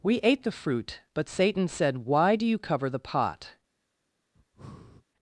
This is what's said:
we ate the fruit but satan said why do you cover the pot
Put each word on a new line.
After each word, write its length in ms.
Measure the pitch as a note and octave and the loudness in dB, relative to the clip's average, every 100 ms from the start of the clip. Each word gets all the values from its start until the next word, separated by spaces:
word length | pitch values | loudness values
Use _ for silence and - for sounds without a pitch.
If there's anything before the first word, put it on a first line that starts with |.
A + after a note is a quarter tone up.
we 140 | F#3+ A#3+ | 0 2
ate 240 | A3+ C4+ | 4 2
the 100 | A3 | -2
fruit 500 | - - A#2+ G#2+ - _ | -4 -2 -2 -4 -14 _
but 140 | - D#3 | -6 -4
satan 400 | - F#3 F#3+ F3+ | 2 2 2 -2
said 380 | - D3+ C3 | 0 0 0
why 320 | A#2 C#3+ F3+ A3 | 0 4 4 2
do 100 | A#3 | 0
you 100 | A3 | -2
cover 320 | - D3 C3+ | -2 -2 -2
the 120 | B2+ | -4
pot 560 | - D3 G#2+ D2 - - _ _ _ _ _ _ _ _ _ _ - - - - _ _ | -4 -2 -2 -4 -18 -20 _ _ _ _ _ _ _ _ _ _ -20 -20 -20 -20 _ _